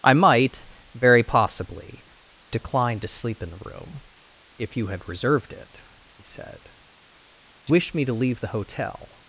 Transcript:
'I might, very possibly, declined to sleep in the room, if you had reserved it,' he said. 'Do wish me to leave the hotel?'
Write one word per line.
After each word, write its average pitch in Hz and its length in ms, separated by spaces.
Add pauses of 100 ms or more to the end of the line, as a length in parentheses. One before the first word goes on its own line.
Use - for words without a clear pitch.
'I 135 100
might, 135 500 (320)
very 120 280
possibly, - 800 (440)
declined 120 520
to 107 60
sleep - 340
in 90 80
the 82 80
room, - 440 (560)
if - 180
you 110 120
had 95 200
reserved 123 440
it,' - 300 (340)
he - 80
said. - 460 (960)
'Do 143 80
wish 170 280
me 151 100
to 127 80
leave 123 280
the 104 80
hotel?' - 800